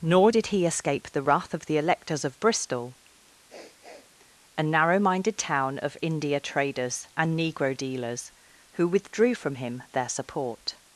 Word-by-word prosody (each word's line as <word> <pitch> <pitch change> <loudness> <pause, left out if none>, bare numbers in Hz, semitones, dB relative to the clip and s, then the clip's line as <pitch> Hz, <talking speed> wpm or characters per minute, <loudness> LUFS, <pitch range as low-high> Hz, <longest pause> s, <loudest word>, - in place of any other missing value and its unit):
Nor 185 +6 +7
did 225 -2 +3
he 195 -4 +2
escape 155 -3 -1
the 145 - -2
wrath 145 +4 +2
of 170 - -6
the 155 - 0
electors 155 -1 0
of 140 -1 -5
Bristol, 125 - 0 1.6
a 155 - +1
narrow 160 +3 +5
minded 195 +2 +2
town 140 -3 0
of 145 -1 -5
India 150 -3 -1
traders 135 -3 -2
and 160 0 +1
Negro 145 -5 -1
dealers, 125 -3 -6 0.4
who 170 -1 +1
withdrew 220 +5 +2
from 145 -8 -5
him 125 -1 -8
their 130 -2 -1
support. - - -5
155 Hz, 150 wpm, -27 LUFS, 135-175 Hz, 1.6 s, Nor